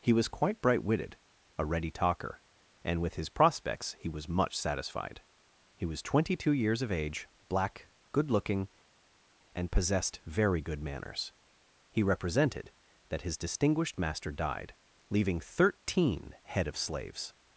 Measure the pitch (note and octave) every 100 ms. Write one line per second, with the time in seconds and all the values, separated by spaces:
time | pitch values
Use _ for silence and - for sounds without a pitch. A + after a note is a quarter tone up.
0 | - A2+ A2+ - E3 A3 B2+ B2 G2 G#2+
1 | - - _ _ _ - D#2 E2 E2 -
2 | F2 E2+ - - _ _ _ _ - E2+
3 | E2+ - D#2 - D#3+ - - - - -
4 | E2+ D#2 D#2 F2 - - D#2+ C#2 - -
5 | G1+ - _ _ _ _ _ _ E2 D2+
6 | - C#3+ D#3+ F3+ - D3 G#2+ A#2 B2 F2
7 | D#2 D2+ - _ _ F#2+ F#2+ - - _
8 | _ C#3+ D#3 G#2+ - G2 F#2+ _ _ _
9 | _ _ _ _ _ - F2+ G2+ F2 F#2+
10 | - - - D#2+ G#2+ E2+ D#2+ D2+ D2 C#2
11 | - - - _ _ _ _ _ _ -
12 | G2 F2+ F2+ G2 D#3 - - _ _ _
13 | _ D#2 F2 D#2 E2+ - C#3+ D#3 E3 -
14 | D#2+ D2+ - D2 D2+ A1 - - _ _
15 | _ G#2 G2 E2+ - - F#3 - - -
16 | D#3 D2+ - - - G2+ D2+ - - D2
17 | G1+ - - _ _